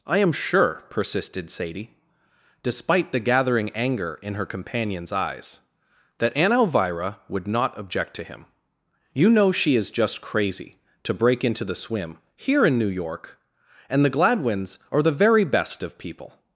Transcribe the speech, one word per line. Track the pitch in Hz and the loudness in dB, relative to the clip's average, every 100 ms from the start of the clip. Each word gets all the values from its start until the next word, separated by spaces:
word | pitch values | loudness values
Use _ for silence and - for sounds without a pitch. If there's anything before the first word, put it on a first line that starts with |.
I | - 180 | 0 2
am | 190 | 4
sure," | 147 - 185 104 80 - | 2 0 2 2 0 -6
persisted | - 98 98 - 95 82 | -4 -2 -4 -4 -8 -8
Sadie, | - 87 87 113 _ _ _ _ _ _ _ | -8 -8 -8 -12 _ _ _ _ _ _ _
despite | 127 - - 190 165 | -4 -2 0 0 2
the | 127 | -2
gathering | 113 127 127 120 104 | 2 2 4 2 0
anger | 110 127 120 85 78 | -2 -2 -2 -4 -6
in | 104 | -6
her | 101 98 | -6 -6
companion's | 101 90 117 110 90 87 | -8 -6 -4 -4 -4 -4
eyes, | 98 85 67 - - _ _ _ _ _ _ | -4 -4 -8 -14 -18 _ _ _ _ _ _
"that | 117 | -2
Aunt | 139 185 | 2 2
Elvira | 247 208 131 90 85 92 104 _ | 4 4 2 0 -2 -6 -8 _
would | 95 92 | -6 -2
not | 113 127 - | -2 -2 -6
object | 95 98 82 | -6 -4 -4
to | - | -8
him. | 82 58 - _ _ _ _ _ _ | -12 -14 -20 _ _ _ _ _ _
You | 131 196 | 2 4
know | 226 196 | 6 4
she | 180 156 | 2 2
is | 123 101 | 2 0
just | - 107 - | 0 -2 -2
crazy | - 110 101 92 - _ _ _ | -4 -2 -2 -4 -12 _ _ _
to | - | -6
break | 98 120 127 | 2 2 2
into | 123 107 | -2 -2
the | 98 | -4
swim | 90 - 113 82 82 _ | -6 -4 -6 -6 -12 _
here | _ - 285 | _ -2 2
in | 202 123 | 2 2
New | 107 | 0
York, | 90 82 85 - - _ _ _ _ _ | -2 -6 -8 -14 -20 _ _ _ _ _
and | 139 | 2
the | 143 | 2
Gladwins | 127 190 233 127 101 95 - _ | 4 2 2 0 -2 -4 -10 _
are | 147 | 0
the | 156 | 2
very | 143 208 220 | 4 4 4
best | 170 113 82 - | 4 2 0 -6
of | 87 - | -8 -8
people. | 87 80 - _ _ | -14 -12 -18 _ _